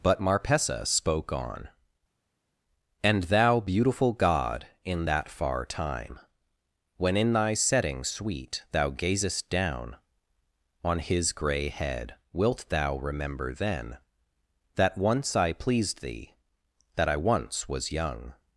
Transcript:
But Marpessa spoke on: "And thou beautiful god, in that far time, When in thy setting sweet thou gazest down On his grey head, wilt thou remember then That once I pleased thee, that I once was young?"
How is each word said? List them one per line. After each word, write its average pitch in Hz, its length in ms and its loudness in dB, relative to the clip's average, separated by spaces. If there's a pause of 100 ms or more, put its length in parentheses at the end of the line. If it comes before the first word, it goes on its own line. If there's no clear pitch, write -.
But 92 160 4
Marpessa 95 680 0
spoke - 440 0
on: 62 380 -6 (1300)
"And 101 220 4
thou 113 380 6
beautiful 110 500 2
god, 69 560 0 (160)
in 85 220 -2
that 76 260 0
far 64 360 -2
time, 62 520 -6 (760)
When 90 200 2
in 113 160 4
thy 110 220 2
setting 82 500 0
sweet 76 680 -6
thou 73 180 2
gazest 92 600 -2
down 69 480 -2 (840)
On 85 140 2
his 87 340 0
grey 73 360 -2
head, 64 480 -6 (160)
wilt 110 380 0
thou 71 280 0
remember 69 560 -4
then 67 460 -4 (760)
That 95 240 2
once 113 380 0
I 87 180 4
pleased 117 480 -2
thee, 58 320 -10 (640)
that 80 120 2
I 73 100 0
once 82 500 -2
was 67 240 -4
young?" 67 420 -6 (220)